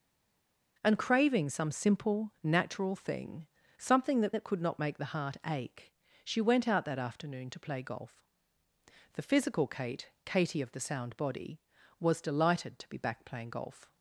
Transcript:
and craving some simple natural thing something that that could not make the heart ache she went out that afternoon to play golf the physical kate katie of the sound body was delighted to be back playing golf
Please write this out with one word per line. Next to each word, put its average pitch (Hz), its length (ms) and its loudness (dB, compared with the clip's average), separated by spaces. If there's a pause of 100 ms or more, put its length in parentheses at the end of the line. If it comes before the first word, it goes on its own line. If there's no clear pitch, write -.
(840)
and 214 140 6
craving 254 520 4
some 156 220 -2
simple 208 600 2 (120)
natural 180 520 2
thing 147 520 -8 (300)
something 254 440 2
that 208 140 0
that 214 140 -4
could 190 160 -2
not 165 180 0
make 151 180 -2
the 143 100 -4
heart 139 380 -4
ache - 480 -6 (320)
she - 160 -2
went 240 280 4
out 196 160 2
that 135 140 -2
afternoon 127 520 -6
to - 80 -14
play 135 240 -6
golf - 400 -10 (880)
the 151 100 -6
physical 240 440 2
kate 127 440 -8 (140)
katie 175 360 2
of 123 120 -6
the 131 80 -10
sound 123 360 -6
body 147 420 -6 (400)
was 165 220 2
delighted 160 580 2
to - 100 -16
be 127 100 -8
back 117 260 -4
playing 117 260 -10
golf - 400 -8 (100)